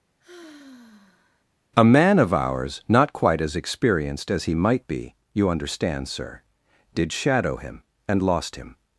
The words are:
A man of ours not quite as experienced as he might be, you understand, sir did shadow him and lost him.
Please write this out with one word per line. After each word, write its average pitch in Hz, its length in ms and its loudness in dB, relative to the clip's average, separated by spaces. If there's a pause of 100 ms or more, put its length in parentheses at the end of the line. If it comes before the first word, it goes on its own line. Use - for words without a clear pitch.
(1800)
A 113 80 6
man 165 340 6
of 98 140 2
ours 65 560 -4
not 123 240 4
quite 82 280 0
as 78 160 -4
experienced 76 760 -2
as 90 140 -2
he 85 100 -2
might 107 320 0
be, 62 300 -8 (160)
you 101 160 0
understand, 73 600 -4
sir - 320 -12 (540)
did 80 180 -2
shadow 104 440 -2
him 58 260 -14 (260)
and 98 140 0
lost 87 340 -2
him. - 200 -18 (220)